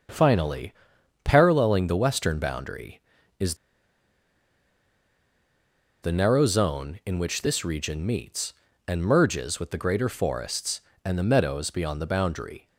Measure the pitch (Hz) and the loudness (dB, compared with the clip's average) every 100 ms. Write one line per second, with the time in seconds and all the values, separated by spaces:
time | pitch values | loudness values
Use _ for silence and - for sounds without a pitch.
0 | - - 160 92 76 67 - _ _ _ | -16 4 4 4 0 -6 -10 _ _ _
1 | _ _ - 143 175 156 113 98 90 87 | _ _ 4 6 8 6 4 4 2 2
2 | 131 - 90 78 73 64 65 - 55 - | 0 0 -2 -2 -4 -4 -8 -12 -14 -18
3 | _ _ _ _ 92 80 _ _ _ _ | _ _ _ _ -4 -4 _ _ _ _
4 | _ _ _ _ _ _ _ _ _ _ | _ _ _ _ _ _ _ _ _ _
5 | _ _ _ _ _ _ _ _ _ _ | _ _ _ _ _ _ _ _ _ _
6 | 85 85 101 131 135 98 92 69 69 92 | -2 2 4 4 4 4 2 -2 -8 -10
7 | - 87 85 - 147 - 85 78 78 78 | -6 -4 -2 -2 -4 -4 -4 -4 -4 -6
8 | 92 107 - - - _ _ _ - 87 | -4 -4 -6 -10 -10 _ _ _ -6 -2
9 | 90 151 151 71 65 - 85 82 90 101 | 2 2 2 0 -8 -8 -8 -4 -2 -2
10 | 123 - 78 62 - - - - _ _ | -2 -2 -4 -4 -6 -8 -8 -10 _ _
11 | 95 90 98 131 76 69 - 92 80 73 | -4 -2 2 2 2 -4 -6 -6 -4 -4
12 | 80 95 92 78 - 95 _ | -4 -2 -2 -4 -12 -16 _